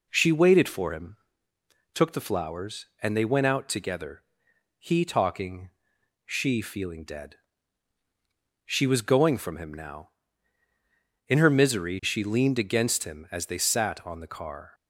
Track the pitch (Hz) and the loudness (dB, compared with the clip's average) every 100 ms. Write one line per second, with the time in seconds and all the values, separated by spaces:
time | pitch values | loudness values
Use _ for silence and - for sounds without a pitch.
0 | _ - 175 156 180 185 175 - 87 80 | _ 2 2 6 8 8 4 -2 -4 -6
1 | 85 104 _ _ _ _ _ _ _ - | -12 -18 _ _ _ _ _ _ _ 0
2 | 160 147 - 95 80 85 101 - - _ | 0 0 -4 -4 -2 -8 -10 -12 -18 _
3 | 107 107 110 139 135 135 - 107 92 87 | -2 0 2 2 2 0 -4 -6 -4 -6
4 | 78 71 _ _ _ _ _ _ - 170 | -8 -14 _ _ _ _ _ _ -2 0
5 | 170 117 92 - 92 92 92 _ _ _ | 2 2 0 -2 -10 -10 -18 _ _ _
6 | _ _ - - 139 120 98 98 92 82 | _ _ -8 -4 -2 -2 -4 -8 -8 -8
7 | 78 76 71 - _ _ _ _ _ _ | -12 -14 -14 -20 _ _ _ _ _ _
8 | _ _ _ _ _ _ - - 135 131 | _ _ _ _ _ _ -8 -2 0 0
9 | 107 131 160 117 - 82 80 76 78 76 | 2 4 4 0 -6 -10 -12 -12 -14 -14
10 | - _ _ _ _ _ _ _ _ _ | -18 _ _ _ _ _ _ _ _ _
11 | _ _ _ 135 160 135 139 110 87 92 | _ _ _ 6 6 8 4 4 -4 -4
12 | - 113 101 113 135 123 98 117 120 - | -4 -2 0 2 2 2 0 0 2 -2
13 | - 76 80 87 - 90 - 120 104 - | -4 -12 -10 -10 -6 -4 -2 0 -2 -4
14 | 87 82 82 - 80 71 76 _ | -12 -12 -12 -10 -10 -10 -16 _